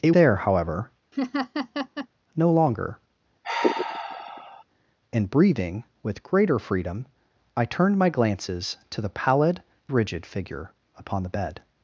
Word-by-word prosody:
It 165 +2 +7
there, 170 -5 +8
however, 95 - 0 1.4
no 165 +1 +4
longer; 155 -9 +2 2.1
and 105 -4 0
breathing 120 - +3 0.2
with 105 -2 -6
greater 200 +3 +4
freedom, 95 +5 -4 0.5
I 120 - +3
turned 180 +11 +3
my 185 -2 +5
glances 100 - -1
to - - -5
the - - -3
pallid 150 +7 +2 0.3
rigid 115 -6 0
figure - - -9 0.2
upon 95 -1 -5
the 90 - -7
bed. - - -5
120 Hz, 110 wpm, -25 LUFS, 100-165 Hz, 2.1 s, there